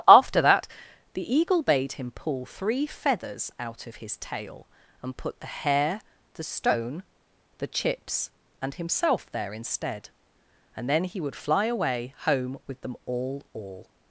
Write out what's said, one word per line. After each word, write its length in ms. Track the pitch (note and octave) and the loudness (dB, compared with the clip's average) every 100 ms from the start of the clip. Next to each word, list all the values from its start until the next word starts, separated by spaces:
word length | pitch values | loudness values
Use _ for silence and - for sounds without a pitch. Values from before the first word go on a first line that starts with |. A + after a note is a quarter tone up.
| - | 12
After 340 | A3+ - F3 | 10 10 4
that 260 | C#3 F#3+ - - - - _ | 6 4 2 -18 -20 -20 _
the 220 | - F3+ | -8 0
Eagle 260 | C#4 E4 F4+ | 2 4 2
bade 320 | B3 C#3 C3+ | 4 2 2
him 180 | - B2 | -6 -8
pull 340 | - - C3+ | -6 -4 -4
three 400 | B2+ - G3 B3+ | -6 -6 -2 -2
feathers 640 | D4 - D4 A3+ G#3+ G#2 - - | -4 -2 -2 -2 -4 -8 -10 -8
out 260 | A#2+ A#2 | -10 -8
of 120 | - - | -14 -12
his 200 | A2 - | -12 -10
tail, 500 | - A2+ G#2+ G2 - _ _ _ | -8 -8 -8 -14 -18 _ _ _
and 140 | B2+ - | -10 -6
put 220 | C#3 - | -8 -8
the 80 | B2+ | -14
hare, 540 | - D3+ C#3 D3+ G#3 - _ _ | -4 2 2 2 -2 -10 _ _
the 100 | - | -12
stone, 600 | - - A#3+ A#2 A#2 D#3 - _ _ _ _ _ | -10 -2 0 0 -2 -8 -12 _ _ _ _ _
the 100 | C#3+ | -6
chips, 600 | - D#3+ - - - - _ _ _ | -2 -2 -4 -6 -6 -6 _ _ _
and 140 | C3+ | -8
himself 540 | C#3 E3+ - E4+ A#3+ - | -6 -4 0 2 0 -2
there 220 | A#2 G2+ | -6 -6
instead, 560 | G#2+ A#2 - D3+ G#2+ - _ _ _ _ _ _ | -8 -8 -6 -6 -6 -12 _ _ _ _ _ _
and 140 | - B2 | -8 0
then 140 | D#3 | 0
he 180 | F#3 F#3+ | 0 -4
would 140 | D3 | -6
fly 300 | - - E3 | -6 0 2
away 480 | A3 A#3 D3+ B2 B2 - | 2 0 -2 -2 -6 -4
home 400 | - C#3 B2+ C3+ | 0 0 0 -8
with 160 | - C3 | -10 -10
them 140 | B2+ A#2+ | -8 -8
all 400 | - B2 B2+ C#3 - | -6 -4 -4 -6 -10
all. 380 | A2+ G2 F#2+ G2+ _ _ | -12 -10 -12 -16 _ _